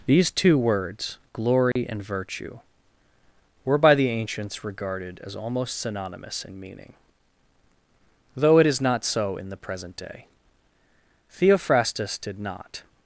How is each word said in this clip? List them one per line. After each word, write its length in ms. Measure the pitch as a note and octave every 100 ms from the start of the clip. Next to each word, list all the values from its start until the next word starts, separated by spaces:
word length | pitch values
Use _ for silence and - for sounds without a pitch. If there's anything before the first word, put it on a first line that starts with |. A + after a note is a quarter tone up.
| -
These 240 | D3+ F3
two 260 | - F#3+ D3
words, 600 | A#2 G2+ F2+ G#2 - - _
glory 540 | - A2+ B2+ B2 B2 A#2
and 140 | G#2
virtue, 560 | G2+ G2 F#2+ - F#2+ - _ _ _ _ _ _ _ _ _ _
were 140 | - C#3+
by 160 | D#3
the 160 | C#3+ C3
ancients 540 | A2+ A2 - G#2+ -
regarded 560 | G#2+ G2 G2 F#2+ F2+ F2+
as 120 | G2
almost 440 | G2+ A2 B2+ B2 -
synonymous 640 | A#2 G2+ F#2 F#2 G2 - -
in 120 | F#2+
meaning, 340 | F#2+ G2 - - _ _ _ _ _ _ _ _ _ _ _ _ _
though 220 | B2+ D3+ D#3+
it 80 |
is 160 | D#3 C3
not 240 | C3 A#2+
so 320 | - A#2 G2+ F#2
in 140 | F#2+
the 60 | G2
present 380 | - F#2 F2+
day. 300 | - - - - _ _ _ _ _ _ _ _ _ _
Theophrastus 880 | - F#3 G3 - C3 A2+ - G#2 -
did 220 | - G2
not 420 | G2+ F#2 - - _ _